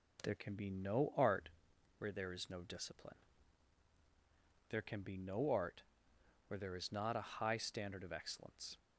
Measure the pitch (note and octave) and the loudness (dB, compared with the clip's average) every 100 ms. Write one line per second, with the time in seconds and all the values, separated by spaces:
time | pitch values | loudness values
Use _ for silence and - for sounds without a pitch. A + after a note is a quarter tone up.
0 | _ - - G#2 - G2+ G2+ F#2+ F#2+ A2+ | _ -4 -2 -2 -2 -2 -2 -2 2 2
1 | D3 - B2 F#2+ - - - - _ _ | 4 8 8 8 0 -18 -20 -20 _ _
2 | G#2+ G2 F#2 F2+ - F2+ F2 - - - | -2 0 -2 -2 -4 -6 -6 -6 -8 -8
3 | - - - - - _ _ _ _ _ | -14 -16 -20 -20 -20 _ _ _ _ _
4 | - - _ - - - _ A2 - G#2 | -20 -20 _ -20 -20 -20 _ -4 -2 -6
5 | G2 F#2+ F#2+ G2 D3 A2+ E2+ - - _ | -4 -6 -2 0 4 4 2 -4 -20 _
6 | _ - - _ _ G#2 F#2+ F2+ - G#2 | _ -20 -20 _ _ -4 -4 -4 -2 0
7 | A2 A#2 G#2 - A2 A2+ - - G2+ F#2+ | 0 0 -4 0 2 2 0 -2 -4 -4
8 | F#2 D#2+ - - - - - - _ | -6 -6 -6 -10 -12 -12 -12 -12 _